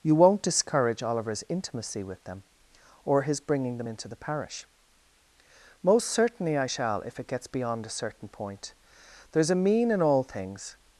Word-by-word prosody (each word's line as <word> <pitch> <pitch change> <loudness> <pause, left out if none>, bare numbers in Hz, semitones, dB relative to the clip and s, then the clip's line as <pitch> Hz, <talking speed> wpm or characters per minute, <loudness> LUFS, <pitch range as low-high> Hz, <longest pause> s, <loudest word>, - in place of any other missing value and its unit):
You 155 -1 +5
won't 185 +5 +8
discourage 135 - +2
Oliver's 115 -2 -3
intimacy 140 - -6
with 95 -1 -13
them, 95 +1 -13 0.6
or 140 -1 +4
his 145 0 -1
bringing 135 -4 -2
them 120 -1 -7
into 115 0 -10
the 115 - -14
parish?" 150 +1 -7 1.2
"Most 220 +5 +5
certainly 225 -10 +1
I 135 -1 +1
shall, 115 -6 -2
if 120 - -12
it 125 - -10
gets 125 -1 -6
beyond 115 -4 -4
a - - -14
certain 105 -1 -7
point. 100 -1 -11 0.6
There's 160 +2 +3
a 185 - +4
mean 220 +5 +4
in 200 -5 +2
all 140 -4 +5
things.... 100 -5 -11
130 Hz, 170 wpm, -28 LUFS, 115-165 Hz, 1.2 s, won't